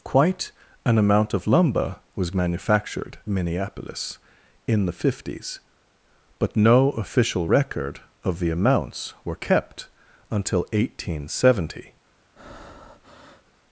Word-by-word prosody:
Quite 175 +8 +2 0.3
an 115 -3 +4
amount 105 0 +4
of 95 -3 -1
lumber 170 -9 +3 0.2
was 90 0 -3
manufactured 95 +4 -1
Minneapolis 95 0 -4 0.5
in 105 -4 +2
the 90 - -1
fifties, - - -4 0.8
but - - -2
no 120 +6 +7
official 110 - 0
record 75 - 0 0.2
of 90 -2 -1
the 85 -2 0
amounts 85 +4 0
were - - -6
kept - - -1 0.4
until 100 -4 0
eighteen 85 - -2
seventy. 115 -9 +1
100 Hz, 100 wpm, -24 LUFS, 90-115 Hz, 0.8 s, no